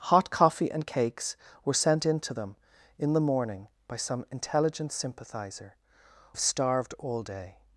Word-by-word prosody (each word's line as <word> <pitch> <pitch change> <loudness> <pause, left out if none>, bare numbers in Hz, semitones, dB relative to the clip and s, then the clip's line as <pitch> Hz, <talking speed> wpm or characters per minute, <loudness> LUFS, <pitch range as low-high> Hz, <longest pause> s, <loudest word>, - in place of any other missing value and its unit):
Hot 180 +1 +6
coffee 165 0 +5
and 155 -1 -4
cakes 120 -3 -2 0.3
were 140 0 0
sent 155 +1 +4
in 155 0 +3
to - - -6
them 105 -3 -8 0.4
in 145 0 0
the 160 - +5
morning 120 -9 0 0.2
by 120 - -10
some 125 +2 -3
intelligent 150 +3 -1
sympathizer, 110 -6 -8 0.6
have - - -14
starved 130 -2 +2
all 120 -5 -5
day. 95 -2 -12
130 Hz, 155 wpm, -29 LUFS, 115-155 Hz, 0.6 s, Hot